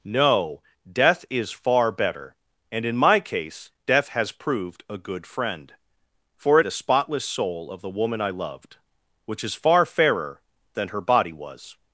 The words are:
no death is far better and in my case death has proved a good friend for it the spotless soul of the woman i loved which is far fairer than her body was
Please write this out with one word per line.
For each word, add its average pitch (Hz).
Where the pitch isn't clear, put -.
no 104
death 143
is 120
far 123
better 82
and 113
in 117
my 175
case -
death 139
has 113
proved 98
a 104
good 90
friend 92
for 147
it 165
the 101
spotless 135
soul 87
of 92
the 98
woman 110
i 101
loved 85
which 110
is 107
far 170
fairer 101
than 101
her 104
body 95
was 71